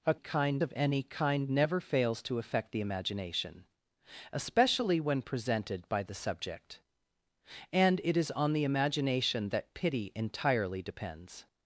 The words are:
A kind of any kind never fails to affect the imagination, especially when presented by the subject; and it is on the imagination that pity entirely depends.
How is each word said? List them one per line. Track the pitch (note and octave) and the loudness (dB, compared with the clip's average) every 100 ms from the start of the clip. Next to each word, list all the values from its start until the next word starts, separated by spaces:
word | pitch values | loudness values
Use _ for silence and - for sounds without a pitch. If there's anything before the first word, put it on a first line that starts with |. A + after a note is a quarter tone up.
A | - D#3 | 0 -2
kind | - D#3 C#3+ C#3 | -2 0 0 0
of | D3+ | -2
any | - C#3+ C#3 | 0 0 0
kind | - - D3 C#3+ C#3 | -4 -2 0 0 2
never | C3+ D3 F3+ | 2 4 2
fails | - C#3 A#2+ A2+ | 0 2 2 0
to | - A#2+ | -2 -4
affect | - A#2 - | -2 -4 -2
the | A2 | -4
imagination, | G#2 F#2+ F#2 G2+ F2+ - F2+ F2+ - _ _ _ - - - | -2 -2 -4 -6 -4 -6 -8 -12 -20 _ _ _ -20 -20 -10
especially | D3 - - B3+ - A3+ E3 | -8 0 4 4 4 2 2
when | D3 C#3 | 2 0
presented | - B2+ A2+ A2+ G#2 F#2+ - | 0 -4 0 0 0 -8 -2
by | G#2 | -2
the | F#2+ | -2
subject; | G2 G#2+ F2 F#2+ E2 _ - _ _ _ _ _ _ - - - | -6 -6 -4 -8 -10 _ -20 _ _ _ _ _ _ -20 -20 -2
and | F#3 F#3 F#3 | 4 6 4
it | E3 E3+ | 2 2
is | D#3 | 0
on | - D3 | 0 2
the | D3+ | 2
imagination | C#3+ C#3 C#3+ D3 C3+ B2+ B2 A#2+ G2+ | 2 2 2 2 2 2 0 -2 -2
that | G#2+ - | -2 -4
pity | - F3 C3+ G2 | -4 -2 -2 -4
entirely | A2 A2+ - C#3+ B2 F#2+ F#2+ | -4 -6 0 0 2 0 -4
depends. | F#2+ - F#2+ D#2+ F2+ - - _ | -8 -8 -10 -10 -16 -20 -20 _